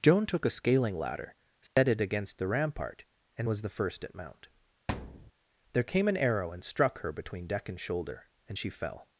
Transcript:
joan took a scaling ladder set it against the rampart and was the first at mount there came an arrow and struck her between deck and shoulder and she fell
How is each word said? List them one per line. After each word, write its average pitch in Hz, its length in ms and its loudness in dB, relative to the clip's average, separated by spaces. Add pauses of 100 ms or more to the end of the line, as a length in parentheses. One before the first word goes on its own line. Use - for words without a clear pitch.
joan 190 240 8
took - 200 -2
a 120 40 6
scaling 120 480 2
ladder 69 380 -6 (260)
set 131 260 4
it 113 140 2
against 101 380 -2
the 95 80 0
rampart 127 560 -2 (340)
and 113 120 0
was 107 160 -2
the 107 60 -6
first - 360 -4
at - 100 -14
mount 85 340 -14 (1200)
there 120 100 2
came 190 260 2
an 196 80 2
arrow 107 360 2
and 90 100 -10
struck - 380 0
her 85 100 -4
between 87 360 -8
deck 98 240 -4
and 90 100 -10
shoulder 85 480 -6 (200)
and 98 100 -6
she - 120 -4
fell - 380 -8 (120)